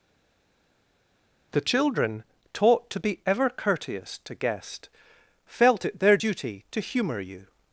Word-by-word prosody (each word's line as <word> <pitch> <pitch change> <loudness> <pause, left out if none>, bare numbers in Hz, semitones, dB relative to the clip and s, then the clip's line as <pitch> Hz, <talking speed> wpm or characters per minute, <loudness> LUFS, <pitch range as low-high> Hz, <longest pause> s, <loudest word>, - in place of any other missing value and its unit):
The - - +2
children, 245 - 0 0.3
taught 235 +3 +4
to 195 - -5
be 210 -3 -3
ever 255 +8 +3
courteous 245 - -4
to - - -11
guest, - - -6 0.6
felt 240 -3 +4
it 190 - -5
their 205 +1 +7
duty 155 - -3
to 220 - -3
humour 200 - -3
you. 95 0 -12
205 Hz, 125 wpm, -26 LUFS, -, 0.6 s, their